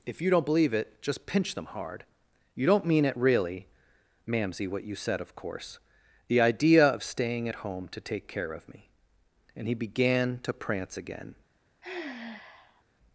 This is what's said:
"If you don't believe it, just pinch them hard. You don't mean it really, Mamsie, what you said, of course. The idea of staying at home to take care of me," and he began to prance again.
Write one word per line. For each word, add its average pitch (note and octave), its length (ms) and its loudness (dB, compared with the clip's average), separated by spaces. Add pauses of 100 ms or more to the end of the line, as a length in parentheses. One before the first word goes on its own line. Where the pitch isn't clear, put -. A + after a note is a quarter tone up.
"If - 160 -8
you F3+ 80 2
don't E3+ 160 4
believe D3+ 280 2
it, - 280 -4
just - 240 -6
pinch - 300 0
them E2 100 -8
hard. F2+ 400 -10 (500)
You B2 100 -2
don't F#3+ 200 4
mean D#3 200 4
it C3+ 120 0
really, G#2 540 2 (580)
Mamsie, G#2 400 -2
what F#2+ 180 -4
you G#2 100 -6
said, F#2 260 -4
of - 140 -12
course. - 440 -10 (500)
The A#2+ 120 4
idea D3 460 8
of A#2+ 160 0
staying A#2 460 -4
at A2+ 100 -4
home F#2 320 -8
to - 120 -12
take - 260 -6
care E2+ 260 -6
of - 160 -14
me," - 220 -20 (640)
and A2+ 120 -8
he A#2 80 -2
began B2 680 0
to A#2 100 -4
prance F#2+ 460 -4
again. F2 380 -10 (1800)